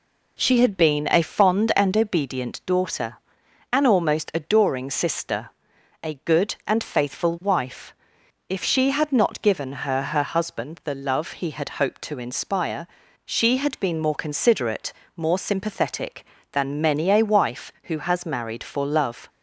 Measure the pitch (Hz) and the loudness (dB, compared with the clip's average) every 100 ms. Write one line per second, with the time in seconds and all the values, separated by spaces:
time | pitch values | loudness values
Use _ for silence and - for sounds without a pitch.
0 | _ _ _ - - 247 240 190 160 147 | _ _ _ -6 2 4 4 4 4 4
1 | 151 170 165 - 190 185 220 - 196 208 | 2 2 2 4 4 6 2 2 2 2
2 | 214 170 139 131 123 - - 180 151 - | 2 0 0 -4 -6 -8 -2 0 0 -4
3 | 117 113 _ _ _ _ _ 269 285 190 | -6 -8 _ _ _ _ _ 2 4 4
4 | 165 151 - 170 - 214 196 127 135 - | 4 0 0 -6 2 4 4 2 -4 -2
5 | 165 - - 104 117 _ _ _ _ _ | -2 -4 -4 -6 -6 _ _ _ _ _
6 | 156 147 - 165 208 - - 226 - - | -10 -8 2 2 2 -6 -2 -2 0 -2
7 | 143 - 170 170 196 170 127 - - _ | -2 -2 -2 -2 -2 -2 -2 -12 -20 _
8 | _ _ _ _ _ 190 - - 262 269 | _ _ _ _ _ -6 -2 2 2 0
9 | 302 254 202 - 214 185 131 135 143 131 | 2 2 2 2 0 0 -4 -6 -2 -2
10 | 139 151 139 165 170 - 131 165 - 139 | 0 -2 0 -2 -2 -6 -8 -8 -6 -4
11 | 139 135 170 - 170 151 147 - 135 - | -2 -2 -2 -6 -6 -6 -8 -2 -2 -2
12 | - 131 123 - - 190 139 113 175 _ | -10 -8 -6 -8 -4 -2 -2 -4 -10 _
13 | _ _ - - 233 262 277 - 185 160 | _ _ -8 0 2 2 -2 -2 -2 0
14 | 156 151 151 147 - 220 120 107 - - | 0 -2 -4 0 2 2 0 -4 -8 -14
15 | _ - 160 185 - 190 214 - 147 - | _ -6 -2 -2 0 -4 -4 -2 -2 -2
16 | 123 - _ _ _ 143 139 143 156 147 | -10 -10 _ _ _ -2 -2 0 0 2
17 | 175 208 214 208 123 123 - _ - 156 | 2 2 4 2 2 -4 -16 _ -6 -6
18 | 165 180 165 131 113 113 - 147 143 156 | -2 -2 -2 -4 -4 -8 -6 -4 0 0
19 | 131 117 - _ | 0 -4 -20 _